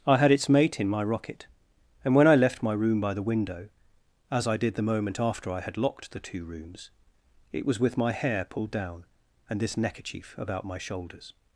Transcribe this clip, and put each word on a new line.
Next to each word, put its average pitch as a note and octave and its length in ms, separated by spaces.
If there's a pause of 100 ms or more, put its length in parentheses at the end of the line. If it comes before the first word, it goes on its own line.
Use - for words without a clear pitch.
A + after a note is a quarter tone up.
I C3+ 100
had C#3 140
its C#3 180
mate D3 300
in G2+ 80
my G#2 160
rocket, - 440 (560)
and C3 120
when D3 120
I D#3 80
left B2+ 280
my A2 100
room A2 260
by G2+ 140
the G2+ 80
window, G2 480 (600)
as A#2+ 160
I A2 100
did A2 180
the A#2 60
moment G#2+ 380
after A#2 320
I F#2 100
had - 160
locked - 340
the - 80
two - 240
rooms, E2 460 (640)
it - 140
was B2 140
with A#2+ 180
my A#2 140
hair A2 340
pulled G#2+ 260
down F2+ 340 (440)
and G#2+ 100
this A2+ 180
neckerchief - 600
about G2 280
my F#2 120
shoulders. F2+ 560 (220)